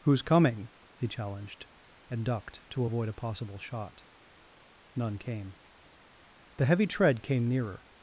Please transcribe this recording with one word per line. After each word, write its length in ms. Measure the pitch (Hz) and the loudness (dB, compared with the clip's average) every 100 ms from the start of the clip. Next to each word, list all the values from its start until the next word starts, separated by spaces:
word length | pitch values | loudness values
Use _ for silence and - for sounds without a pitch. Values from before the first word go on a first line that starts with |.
"Who's 200 | - 139 | 6 4
coming?" 480 | - 165 156 110 107 - - - | 6 6 6 2 -10 -16 -20 -6
he 100 | 120 | -6
challenged, 600 | - 101 101 104 - - - - - - | -4 -6 -6 -10 -14 -18 -20 -20 -20 -8
and 160 | 120 | -4
ducked 360 | 113 117 - - - | -2 -4 -6 -18 -8
to 140 | 135 | -4
avoid 260 | 120 117 110 | -2 0 -2
a 40 | |
possible 440 | - 113 107 107 98 | -4 -6 -6 -8 -10
shot. 460 | - 117 101 - - - - - - - - - - | -10 -8 -8 -12 -20 -20 -20 -20 -20 -20 -20 -20 -8
None 220 | - 117 101 | -4 -2 -2
came. 380 | - 110 98 92 - - - - - - - - - - | -4 -6 -8 -14 -20 -20 -20 -20 -20 -20 -20 -20 -20 0
The 80 | |
heavy 220 | 131 175 214 | 2 4 2
tread 340 | - 180 117 | 4 4 4
came 260 | - 131 117 | 0 0 2
nearer. 380 | 131 113 90 - - | 0 -2 -8 -16 -20